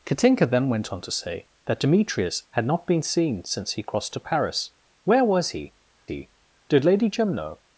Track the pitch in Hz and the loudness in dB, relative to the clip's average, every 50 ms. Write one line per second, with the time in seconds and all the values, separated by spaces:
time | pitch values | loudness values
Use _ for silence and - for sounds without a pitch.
0 | _ - 143 - - 254 262 - 165 120 127 123 131 135 117 110 107 - - 90 | _ -4 0 4 4 4 6 4 4 2 2 2 2 2 0 -2 -2 -4 -8 -8
1 | - - - - - 90 87 90 - _ _ _ _ - 113 - - 135 160 208 | -8 -8 -8 -8 -6 -8 -10 -10 -10 _ _ _ _ -4 -2 0 2 4 4 4
2 | 214 - - - 92 85 - - - _ - 120 113 123 156 170 - - 175 160 | 2 0 -2 -2 -2 -2 -4 -8 -10 _ -4 -2 0 0 -2 -2 0 0 0 0
3 | 147 - - 170 170 156 117 90 - - - - 95 - - - 101 - - 107 | 0 0 0 0 0 0 -2 -4 -6 -8 -8 -6 -6 -6 -8 -8 -8 -4 -4 -4
4 | - - - 127 - - 165 151 120 85 - - - - _ _ _ _ _ _ | -6 -6 -10 -10 -6 -2 -2 -2 -2 -2 -2 -6 -8 -8 _ _ _ _ _ _
5 | _ 175 226 262 262 220 185 185 165 - - 82 73 - _ _ _ _ _ _ | _ 2 4 4 4 4 2 2 0 -2 -6 -8 -10 -10 _ _ _ _ _ _
6 | _ - 80 71 69 _ _ _ _ _ _ _ _ _ 151 143 131 175 190 202 | _ -10 -10 -10 -10 _ _ _ _ _ _ _ _ _ 2 4 6 4 4 4
7 | 240 208 - - 220 202 151 90 78 78 78 _ _ _ _ | 2 0 0 -2 -2 -2 -2 -4 -6 -8 -10 _ _ _ _